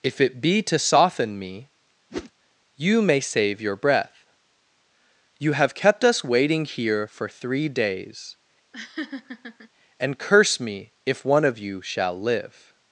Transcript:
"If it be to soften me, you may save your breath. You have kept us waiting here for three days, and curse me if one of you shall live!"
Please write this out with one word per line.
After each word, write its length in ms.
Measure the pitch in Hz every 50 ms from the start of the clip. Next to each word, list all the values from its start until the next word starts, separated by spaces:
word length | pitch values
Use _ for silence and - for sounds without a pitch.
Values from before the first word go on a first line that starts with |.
| -
"If 160 | 135 - -
it 220 | 139 123 - 123
be 220 | 117 165 190 220 214
to 160 | - 165 151
soften 580 | - - 156 139 165 180 - - 123 107 101
me, 320 | 98 95 92 92 101 131 _ _ _ _ _ _ _ _ _ - - - - _ _ _ _ _ _ _ _ _
you 260 | - 147 185 220 226
may 180 | 214 180 147 139
save 400 | 131 - - 120 104 104 101 101
your 160 | 110 104 98
breath. 480 | 98 - 143 139 113 - - _ _ _ _ _ _ _ _ _ _ _ _ _ _ _ _ _ _ _ _ _ _ _ _ _ _
You 140 | 143 151
have 240 | 147 135 147 131 -
kept 280 | - - 202 208 - 247
us 200 | 240 240 - -
waiting 400 | 131 120 120 139 147 160 160 156
here 420 | - - - 117 110 107 104 104
for 220 | 104 - - 113 101
three 400 | - - - 123 127 139 156 151
days, 680 | 127 127 110 104 95 95 - - - - - - - _ _ _ _ _ _ _ - 240 - - - 320 294 - 277 254 _ _ 247 _ _ 233 - _ 220 _ _ _ _ _ _
and 200 | _ - 139 139
curse 420 | - - - 202 202 202 - - -
me 320 | 127 110 101 98 110 _ _ _ _
if 180 | 131 127 - -
one 220 | 131 143 151 156
of 120 | 139 120
you 240 | 107 104 101 98 92
shall 380 | - - - 107 95 90 90 92
live!" 540 | 101 117 120 101 - - _ - _ _ _ _ _ _